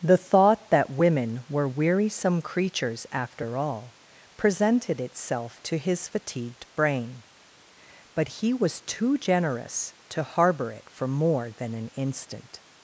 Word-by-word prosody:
The 180 Hz, +2 st, +8 dB
thought 205 Hz, +4 st, +5 dB
that -, -, +5 dB
women 135 Hz, -6 st, +2 dB
were 145 Hz, -1 st, 0 dB
wearisome 175 Hz, +5 st, +1 dB
creatures 150 Hz, -11 st, -2 dB
after 125 Hz, -2 st, -5 dB
all 125 Hz, -5 st, -5 dB, 0.4 s
presented 210 Hz, -, +2 dB
itself 120 Hz, -1 st, -6 dB
to 165 Hz, -, -2 dB
his 175 Hz, +2 st, -2 dB
fatigued 125 Hz, -, -7 dB
brain. 130 Hz, -6 st, 0 dB, 0.9 s
But 155 Hz, +6 st, -3 dB
he 230 Hz, -, +3 dB
was 205 Hz, -, 0 dB
too 250 Hz, +7 st, 0 dB
generous 170 Hz, -, -1 dB, 0.2 s
to 160 Hz, -, -2 dB
harbour 160 Hz, -4 st, +2 dB
it 110 Hz, 0 st, -16 dB
for 130 Hz, -, -5 dB
more 140 Hz, -4 st, +1 dB
than 120 Hz, -2 st, -7 dB
an 115 Hz, +1 st, -8 dB
instant. 135 Hz, 0 st, -7 dB
150 Hz, 130 wpm, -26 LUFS, 125-185 Hz, 0.9 s, The